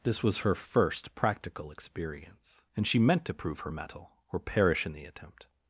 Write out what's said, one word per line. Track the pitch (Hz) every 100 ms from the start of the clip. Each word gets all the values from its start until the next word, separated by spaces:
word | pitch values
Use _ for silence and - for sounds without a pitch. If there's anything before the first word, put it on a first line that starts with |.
This | 120 110
was | 113 104
her | 107
first | 92 - 123 87 - -
practical | - 110 101 - - 76
experience | 76 - - 82 73 78 98 - - _ -
and | 107
she | 120
meant | 117 180
to | -
prove | - 82 76
her | -
mettle | 78 78 87 87 _ _
or | 87
perish | - - 95 80 -
in |
the | 76 85
attempt. | - 85 _ - _